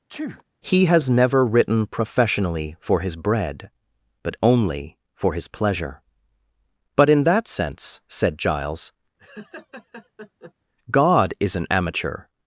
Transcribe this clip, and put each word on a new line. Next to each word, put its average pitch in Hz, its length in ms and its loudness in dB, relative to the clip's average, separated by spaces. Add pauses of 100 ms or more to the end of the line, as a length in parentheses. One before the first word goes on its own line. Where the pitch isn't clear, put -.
(640)
He 185 220 4
has 156 240 2
never 127 360 4
written 113 420 2
professionally 87 920 -2
for 92 220 0
his 85 160 -4
bread 82 520 -4 (540)
but 85 180 -6
only 90 560 0 (160)
for 90 200 -2
his 85 160 -6
pleasure." 87 520 -4 (960)
"But 143 140 6
in 147 160 4
that 196 240 0
sense," - 580 -2
said 82 320 -2
Giles, 76 540 -4 (2000)
"God 139 480 4
is 101 160 0
an 85 140 -2
amateur." 87 540 -2 (220)